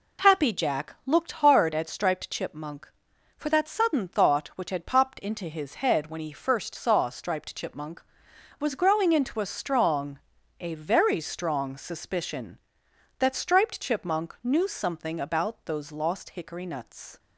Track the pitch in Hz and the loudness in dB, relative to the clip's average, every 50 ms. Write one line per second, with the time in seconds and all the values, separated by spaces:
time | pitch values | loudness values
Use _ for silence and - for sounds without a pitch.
0 | _ _ _ - - 392 392 381 311 233 190 - 170 147 139 135 151 - - _ | _ _ _ 4 6 6 6 6 2 0 0 0 -2 -2 -2 -2 -4 -8 -14 _
1 | _ 254 285 330 330 - - - - 294 285 226 170 160 160 156 165 - - - | _ 2 2 2 2 0 -6 4 6 6 8 8 4 4 0 -2 -4 -4 -6 -2
2 | 214 185 185 185 - - - - 202 - - 151 156 151 147 147 - - _ _ | 0 0 0 0 -4 -8 -6 -6 -6 -6 -6 -8 -10 -10 -10 -12 -14 -20 _ _
3 | _ _ _ _ _ _ _ _ - 302 311 311 302 - - - 453 453 339 240 | _ _ _ _ _ _ _ _ -2 2 2 2 2 0 0 0 2 2 2 0
4 | 196 175 _ 214 190 156 143 147 - - - - 180 - 190 175 - - - 262 | -2 -2 _ 4 6 6 6 2 0 -6 -10 -8 -6 -4 -6 -6 -6 2 2 2
5 | 262 262 - - - 208 214 - 202 160 147 160 147 139 - - - 262 208 156 | 2 2 -4 -10 -6 -6 -6 -6 -6 -8 -6 -6 -8 -8 -6 -2 2 2 2 2
6 | 147 156 160 160 156 156 143 - - - 247 208 - - - - - 240 220 170 | 0 -2 -8 -8 -8 -8 -10 -6 0 0 0 0 -2 -8 -12 -4 2 2 4 4
7 | 131 120 - - - 175 160 151 - - - - - - - 139 147 156 165 - | 2 0 -4 -8 -6 -4 -4 -4 -6 -10 -10 -10 -10 -8 -8 -8 -8 -8 -10 -14
8 | _ _ _ _ _ - - - - - - _ 285 302 262 - 339 381 415 427 | _ _ _ _ _ -20 -20 -20 -20 -20 -8 _ -2 -2 0 2 4 4 4 6
9 | 392 339 330 302 262 - - 226 202 - - - - - 277 247 208 170 151 143 | 4 4 4 4 2 0 -2 -4 -4 -4 -6 -10 -4 0 2 2 4 4 2 0
10 | 143 143 143 - _ _ _ _ _ _ _ _ 180 170 160 156 156 160 214 302 | -2 -6 -10 -14 _ _ _ _ _ _ _ _ -8 -6 -6 -8 -2 2 4 4
11 | 415 440 233 165 147 - - - 180 165 151 139 139 135 135 135 - - - - | 4 4 0 0 -4 -8 -8 -4 -2 0 0 0 -2 -4 -6 -10 -8 -10 -10 -10
12 | - - 196 175 - - - 135 117 90 - - _ _ _ _ _ _ _ _ | -6 -4 -4 -4 -4 -4 -6 -8 -8 -10 -12 -18 _ _ _ _ _ _ _ _
13 | _ _ _ _ 262 262 262 - - - 359 381 427 440 - - - - 240 202 | _ _ _ _ 0 0 0 -2 -2 4 4 4 4 2 -4 -12 -2 -2 -2 -2
14 | - 180 160 160 165 165 - _ - 240 262 330 370 392 - - - 180 170 - | 0 -2 -2 -2 -2 -6 -12 _ -2 2 2 2 2 0 -4 -4 -2 -2 -4 -4
15 | - 160 165 165 143 151 - 160 175 208 - _ _ - 156 151 147 147 151 151 | -6 -6 -4 -4 -4 -2 0 0 0 -2 -4 _ _ -4 -4 -4 -4 -8 -6 -4
16 | 151 165 190 - - - - 185 165 - 170 175 185 180 156 127 - _ - - | -2 -2 -2 -4 -8 -12 -12 -12 -10 -8 -8 -8 -6 -6 -8 -8 -10 _ -18 -18
17 | - - - _ _ _ _ | -18 -18 -20 _ _ _ _